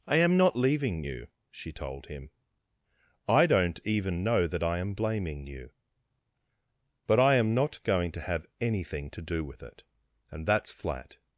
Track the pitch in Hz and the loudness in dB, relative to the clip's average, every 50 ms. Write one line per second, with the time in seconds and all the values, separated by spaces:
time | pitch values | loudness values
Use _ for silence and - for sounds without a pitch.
0 | _ - 123 160 170 175 180 185 185 185 - 120 127 135 151 147 143 117 87 80 | _ 2 2 4 4 4 6 6 4 4 4 4 2 2 2 2 0 -2 -2 -2
1 | 73 69 65 60 58 - _ _ _ _ - - - 78 76 - 78 67 67 69 | -4 -4 -6 -8 -10 -14 _ _ _ _ -18 -12 -12 -12 -8 -8 -8 -6 -8 -10
2 | - - 76 69 67 67 _ _ _ _ _ _ _ _ _ _ _ _ _ _ | -10 -10 -10 -10 -10 -14 _ _ _ _ _ _ _ _ _ _ _ _ _ _
3 | _ _ _ _ _ - 110 135 170 160 123 98 90 87 82 - _ 107 107 104 | _ _ _ _ _ 2 4 4 4 4 4 4 4 2 -2 -4 _ -2 -2 0
4 | 95 95 87 87 92 110 120 101 87 80 87 82 85 85 85 87 92 101 98 101 | 0 0 -2 0 0 2 2 2 2 2 0 -2 0 0 0 -2 -2 -4 -2 -2
5 | 110 110 113 107 95 82 73 71 69 69 69 65 62 60 _ _ _ _ _ _ | -2 -2 -2 -2 -4 -4 -6 -6 -8 -10 -10 -12 -12 -14 _ _ _ _ _ _
6 | _ _ _ _ _ _ _ _ _ _ _ _ _ _ _ _ _ _ _ _ | _ _ _ _ _ _ _ _ _ _ _ _ _ _ _ _ _ _ _ _
7 | _ - 107 117 127 139 139 127 110 110 113 123 143 151 - - _ - 98 90 | _ 2 4 4 6 4 4 4 4 2 2 2 0 0 -4 -6 _ 0 2 2
8 | 87 85 82 85 78 - 87 80 - _ _ _ 120 117 110 98 85 - - 76 | 0 -2 -4 -6 -4 -4 -4 -4 -4 _ _ _ -2 0 0 -2 -2 -4 -6 -6
9 | 71 73 - - 82 80 85 82 78 69 65 - 65 53 - - _ _ _ _ | -6 -8 -10 -10 -6 -4 -2 -2 -2 -4 -8 -12 -14 -14 -14 -18 _ _ _ _
10 | _ _ _ _ _ _ - 80 80 92 104 107 - - - - - 90 69 64 | _ _ _ _ _ _ -10 -6 0 0 0 0 0 -6 -16 -8 -6 -6 -6 -6
11 | 62 _ - _ _ _ _ | -10 _ -20 _ _ _ _